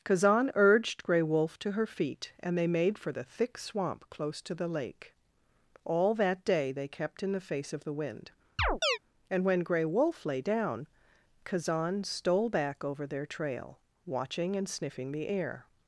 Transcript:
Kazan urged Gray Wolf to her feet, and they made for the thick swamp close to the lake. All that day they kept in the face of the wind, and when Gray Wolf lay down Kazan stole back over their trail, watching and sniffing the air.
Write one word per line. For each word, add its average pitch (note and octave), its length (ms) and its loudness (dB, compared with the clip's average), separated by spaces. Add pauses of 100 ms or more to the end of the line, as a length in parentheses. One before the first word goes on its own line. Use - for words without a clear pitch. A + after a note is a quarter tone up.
Kazan G3+ 520 4
urged G#3 480 6
Gray E3+ 180 4
Wolf D#3 380 2
to G3+ 140 -4
her A3 120 0
feet, - 540 -6
and F3 180 -2
they E3+ 80 2
made F3 320 2
for - 140 -6
the B2 120 -6
thick - 360 -4
swamp - 500 -4
close D3+ 320 -6
to - 140 -8
the E3+ 120 -4
lake. D3 460 -8 (720)
All F3+ 300 2
that F#3+ 300 0
day D3 260 2
they C#3 160 -6
kept - 340 -6
in G3 120 -2
the F#3+ 140 -6
face C#3+ 240 -4
of D3 120 -8
the D3+ 100 -6
wind, C#3+ 380 -6 (960)
and F#3 160 0
when F3+ 180 4
Gray E3 220 2
Wolf A#3+ 400 2
lay C3+ 160 -2
down E3 460 0 (580)
Kazan F3 580 -2
stole F#3+ 460 0
back D3 340 -2
over C#3+ 240 -6
their C#3+ 200 -6
trail, - 520 -6 (280)
watching E3+ 500 -4
and F#3+ 100 -2
sniffing C3+ 440 -8
the D3+ 180 -6
air. C#3+ 380 -4 (200)